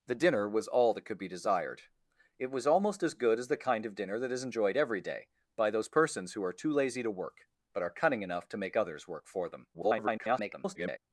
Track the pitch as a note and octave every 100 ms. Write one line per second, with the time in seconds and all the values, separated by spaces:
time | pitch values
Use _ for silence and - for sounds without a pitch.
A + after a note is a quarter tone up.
0 | - A#2+ F3 A#2+ G#2 A2 G#2 B2 A#2+ G2+
1 | - F#2+ F#2 F2+ G#2+ F#2 C#2+ B1+ - _
2 | _ _ _ _ B2+ C3 C3 F3 G#3 G3+
3 | D#3+ - A#2+ A2+ B2+ D3+ C3 A2+ A2 G2+
4 | F#2+ G#2+ B2+ B2+ C3 A2+ G2+ A#2+ C#3 G2+
5 | E2 B1 - _ _ - G#2+ A2 G#2+ D#3
6 | D#3 - F#2 A2 F#2 F2+ D#3 C#3+ C3+ A#2+
7 | A2+ F#2 E2 _ - _ _ G2+ F2 -
8 | D#3+ A#2+ F#2+ F2 - G#2+ F#2+ A2+ F#2 D2
9 | - D#2 - F#2+ E2+ C2+ - E2 F#2+ A2+
10 | A2 A2 A2 B2 G#2 C#2+ - - F2 B1+
11 | _